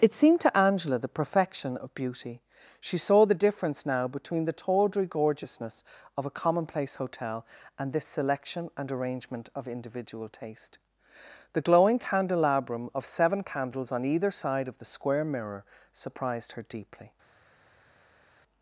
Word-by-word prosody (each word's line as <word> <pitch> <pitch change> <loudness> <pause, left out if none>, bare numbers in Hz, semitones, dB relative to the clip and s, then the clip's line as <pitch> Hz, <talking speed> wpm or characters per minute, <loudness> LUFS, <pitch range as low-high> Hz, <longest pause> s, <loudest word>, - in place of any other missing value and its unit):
It 225 -1 +7
seemed 315 +8 +7
to 305 -9 +5
Angela 195 -9 +4
the 120 - -8
perfection 155 -4 +1
of 130 - -13
beauty. 125 -2 -7 0.4
She 180 - -1
saw 205 +5 +8
the 205 -4 +2
difference 190 -9 +1
now 130 -3 0
between 150 +5 -4
the 165 - -1
tawdry 195 +2 +2
gorgeousness 150 -8 -2 0.3
of 140 - -3
a 140 - -5
commonplace 160 -3 -2
hotel 115 -3 -7 0.3
and 135 -1 -5
this 155 - -1
selection 145 +3 -2
and 140 -1 -7
arrangement 125 -2 -6
of 140 -2 -9
individual 120 -2 -9
taste. 110 0 -12 0.7
The 160 - 0
glowing 180 - +7
candelabrum 145 - +1
of 135 - -4
seven 185 +4 +2
candles 130 -5 -5
on 125 0 -2
either 170 +8 +1
side 135 -7 -1
of - - -12
the - - -16
square 140 +2 -1
mirror 105 -9 -6 0.3
surprised 120 -3 -5
her 115 - -11
deeply. 110 -1 -13
140 Hz, 145 wpm, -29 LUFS, 125-175 Hz, 0.7 s, saw